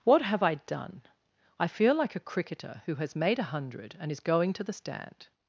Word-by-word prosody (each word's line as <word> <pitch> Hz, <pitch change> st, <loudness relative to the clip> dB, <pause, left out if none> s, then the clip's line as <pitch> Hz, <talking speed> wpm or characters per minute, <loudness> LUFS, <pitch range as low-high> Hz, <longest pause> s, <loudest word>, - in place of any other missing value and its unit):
What 280 Hz, +8 st, +9 dB
have 210 Hz, 0 st, +1 dB
I 170 Hz, -4 st, +5 dB
done? 145 Hz, -, -8 dB, 0.6 s
I 170 Hz, -, +3 dB
feel 220 Hz, +10 st, +5 dB
like 300 Hz, -10 st, 0 dB
a -, -, -3 dB
cricketer 170 Hz, -2 st, -6 dB
who 165 Hz, -, -2 dB
has 150 Hz, 0 st, -5 dB
made 190 Hz, +10 st, +3 dB
a -, -, +1 dB
hundred 130 Hz, -, -7 dB
and 155 Hz, -3 st, -5 dB
is 145 Hz, -, -6 dB
going 170 Hz, +4 st, +3 dB
to 205 Hz, -, -6 dB
the 215 Hz, -, -5 dB
stand. -, -, -10 dB
170 Hz, 220 wpm, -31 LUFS, 155-210 Hz, 0.6 s, What